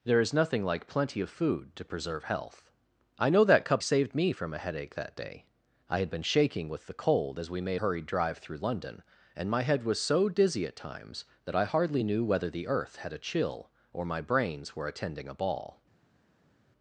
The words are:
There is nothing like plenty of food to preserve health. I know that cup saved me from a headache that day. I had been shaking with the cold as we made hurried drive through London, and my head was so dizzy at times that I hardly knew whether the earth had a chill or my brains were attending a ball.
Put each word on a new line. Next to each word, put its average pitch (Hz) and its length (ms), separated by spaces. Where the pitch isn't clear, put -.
There 120 180
is 110 120
nothing 147 300
like 87 240
plenty 139 340
of 92 80
food 82 460
to - 100
preserve 80 380
health. - 480
I 190 100
know 196 140
that 185 220
cup - 180
saved 139 320
me 160 180
from 85 240
a 76 40
headache 78 380
that - 200
day. 50 300
I 90 100
had 95 100
been 80 140
shaking 135 440
with 76 200
the - 60
cold 82 460
as 82 100
we 90 120
made 92 200
hurried 90 300
drive 82 320
through 78 200
London, 73 440
and 92 160
my 117 140
head 135 180
was 113 180
so 185 280
dizzy 175 360
at 71 120
times - 480
that - 120
I 95 80
hardly 147 400
knew 107 200
whether 92 260
the 85 180
earth 110 280
had 85 160
a 76 60
chill 82 500
or 87 140
my 80 140
brains 78 560
were 76 100
attending 73 420
a 69 60
ball. 92 460